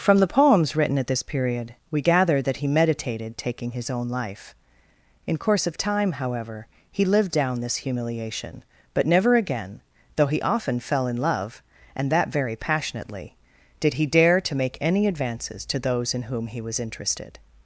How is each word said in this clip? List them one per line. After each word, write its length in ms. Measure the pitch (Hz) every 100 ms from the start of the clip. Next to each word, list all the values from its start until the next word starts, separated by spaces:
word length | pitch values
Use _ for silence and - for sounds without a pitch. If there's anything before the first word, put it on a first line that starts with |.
From 160 | - 196
the 80 |
poems 500 | 190 262 294 196 156
written 220 | 151 151 139
at 80 |
this 160 | 131 127
period 540 | - 139 127 120 120 - _
we 100 | 151
gather 400 | 151 175 175 143
that 160 | 135 131
he 100 | 139
meditated 720 | 147 165 147 131 110 113 113
taking 360 | 127 120 120
his 180 | 120 117
own 180 | 123 120
life. 460 | 123 110 101 - _ _ _ _ _ _ _ -
In 100 | 160
course 300 | - 208 175
of 100 | -
time, 360 | 208 208 202
however, 520 | 131 127 120 113 110 113 _ _
he 160 | -
lived 240 | 185 202 196
down 320 | 156 131 123
this 140 | 120
humiliation; 880 | - 135 123 120 117 113 - - - - _ _
but 100 | -
never 300 | 147 170 214
again, 440 | 240 196 123 95 101 _ _ _
though 100 | -
he 160 | 143 147
often 380 | 143 123 - 120
fell 260 | - 139
in 120 | 127 120
love, 440 | 151 117 104 - _ _ -
and 160 | - 139
that 180 | 127 -
very 260 | 147 127
passionately, 800 | 113 - 160 - 120 - 104 80 _ _ _ _ _
did 140 | 156
he 140 | 127 151
dare 340 | 160 165 185
to 140 | -
make 240 | 135 131 -
any 240 | 156 190
advances 600 | 208 165 123 117 - 98 -
to 100 | 139
those 380 | 131 123 120
in 80 | 127
whom 240 | 113 123 113
he 140 | 120
was 180 | 113 113
interested. 580 | 113 - - - - - _ _